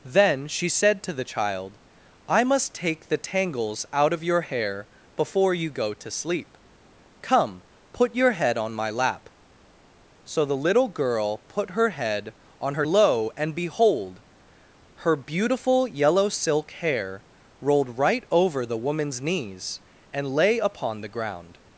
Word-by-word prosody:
Then 145 -1 +4
she 175 +3 -1
said 205 +5 +4
to 180 - -5
the 130 - -4
child, 95 -3 -4 0.5
"I 225 +3 +5
must 270 +1 +2
take 160 -2 -4
the 155 - +2
tangles 125 - -2
out 145 +3 +4
of 170 -1 -4
your 175 0 +2
hair 105 -9 -4 0.3
before 190 +4 +2
you 165 -2 -2
go 110 -7 -3
to - - -13
sleep. - - -4 0.6
Come, 90 - +2 0.3
put 245 -1 +1
your 255 0 +5
head 145 - +1
on 110 0 -3
my 110 0 -3
lap." 125 +4 -1 0.9
So 155 - 0
the 140 -1 -1
little 195 - +4
girl 110 - -1
put 205 -2 -5
her 230 +4 +3
head 110 - -4 0.3
on 140 +1 -3
her 150 0 0
lo, 155 - +4
and 150 +1 -3
behold! 175 - +1 0.8
her 165 -1 +4
beautiful 240 - +1
yellow 185 +2 +3
silk 155 -6 0
hair 95 - -3 0.4
rolled 140 -3 +1
right 210 - +2
over 170 -7 +3
the 120 -1 -4
woman's 145 +1 -3
knees 135 - -4 0.3
and 140 -1 -4
lay 205 +9 +4
upon 200 - -3
the 110 - -9
ground. 100 -6 -8
150 Hz, 150 wpm, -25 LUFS, 115-190 Hz, 0.9 s, I